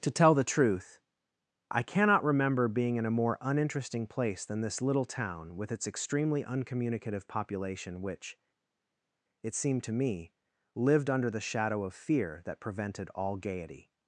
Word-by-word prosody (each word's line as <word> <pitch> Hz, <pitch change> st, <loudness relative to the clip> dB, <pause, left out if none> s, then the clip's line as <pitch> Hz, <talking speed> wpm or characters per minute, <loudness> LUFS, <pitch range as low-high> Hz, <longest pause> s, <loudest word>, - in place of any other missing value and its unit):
To -, -, +1 dB
tell 160 Hz, +3 st, +8 dB
the 135 Hz, -3 st, +4 dB
truth 115 Hz, -8 st, +2 dB, 0.7 s
I 120 Hz, -, +1 dB
cannot 200 Hz, +5 st, +5 dB
remember 135 Hz, -4 st, +4 dB
being 120 Hz, +2 st, +1 dB
in 115 Hz, -1 st, 0 dB
a 110 Hz, -, 0 dB
more 115 Hz, 0 st, +2 dB
uninteresting 135 Hz, -4 st, -1 dB
place 110 Hz, -4 st, -2 dB
than 105 Hz, +1 st, -4 dB
this 110 Hz, -1 st, -3 dB
little 135 Hz, 0 st, +2 dB
town 85 Hz, -10 st, -6 dB
with 105 Hz, +5 st, -7 dB
its 115 Hz, -, -3 dB
extremely 145 Hz, +7 st, 0 dB
uncommunicative 120 Hz, -5 st, -4 dB
population 95 Hz, -3 st, -6 dB
which, 95 Hz, -3 st, -8 dB, 1.1 s
it 110 Hz, -1 st, -6 dB
seemed 135 Hz, -4 st, 0 dB
to 110 Hz, -, -5 dB
me, 110 Hz, -9 st, -2 dB, 0.4 s
lived 140 Hz, +3 st, +4 dB
under 130 Hz, -3 st, +2 dB
the 110 Hz, 0 st, -4 dB
shadow 110 Hz, -2 st, -1 dB
of 95 Hz, 0 st, -7 dB
fear 95 Hz, -, -1 dB
that -, -, -8 dB
prevented 105 Hz, -2 st, -6 dB
all 95 Hz, +1 st, -4 dB
gaiety. 95 Hz, -4 st, -8 dB
115 Hz, 160 wpm, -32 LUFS, 100-135 Hz, 1.1 s, tell